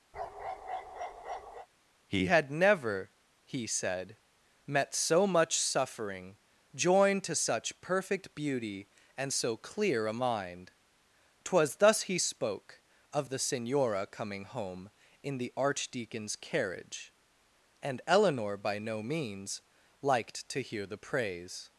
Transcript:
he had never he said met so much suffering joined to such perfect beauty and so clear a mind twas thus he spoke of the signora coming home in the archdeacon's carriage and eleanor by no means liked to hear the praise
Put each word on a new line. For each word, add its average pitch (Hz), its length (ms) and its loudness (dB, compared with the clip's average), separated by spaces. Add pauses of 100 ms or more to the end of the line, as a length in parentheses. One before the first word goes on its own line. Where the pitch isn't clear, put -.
(2000)
he 190 200 0
had 156 240 4
never 143 640 2 (320)
he 120 220 -6
said 92 500 -4 (500)
met 143 280 0
so 180 320 4
much 170 320 4
suffering 98 800 -2 (360)
joined 196 480 6
to 160 140 -4
such - 440 -2
perfect 185 540 -2
beauty 113 540 -2 (280)
and 135 160 -2
so 117 240 0
clear 131 520 0
a 110 40 -2
mind 101 600 -2 (720)
twas 156 320 4
thus 214 260 6
he 180 160 -2
spoke - 640 -4 (300)
of 139 160 0
the 127 100 -4
signora 120 680 2
coming 101 360 -8
home 98 480 -8 (320)
in 139 140 -4
the 123 200 -4
archdeacon's 123 760 -2
carriage - 800 -4 (680)
and 135 280 -6
eleanor 143 480 4
by 104 200 -2
no 107 260 -4
means 107 600 -6 (400)
liked 131 460 0
to 143 120 -4
hear 107 240 -6
the 101 140 -10
praise 92 800 -4